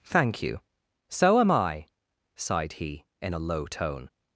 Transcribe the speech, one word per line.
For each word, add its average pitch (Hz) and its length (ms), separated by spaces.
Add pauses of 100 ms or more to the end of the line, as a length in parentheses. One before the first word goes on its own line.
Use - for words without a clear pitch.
"Thank 123 380
you 62 180 (500)
so 196 300
am 214 120
I," 85 340 (500)
sighed 80 380
he, 73 320 (160)
in 95 120
a 85 60
low 80 260
tone. 69 440 (260)